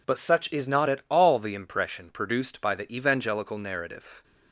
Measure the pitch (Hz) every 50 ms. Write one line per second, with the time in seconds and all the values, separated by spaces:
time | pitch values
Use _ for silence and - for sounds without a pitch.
0 | _ - 131 - - - 170 165 - - 160 147 131 131 139 143 151 147 139 139
1 | _ _ 143 170 185 170 139 117 104 107 101 101 95 - - 101 92 87 - -
2 | 90 82 _ - 107 95 117 123 131 - - - - 104 98 92 - - 117 127
3 | 127 143 135 131 113 113 104 107 101 - 110 104 104 98 95 87 85 85 85 -
4 | - - - - _ _ _ _ _ _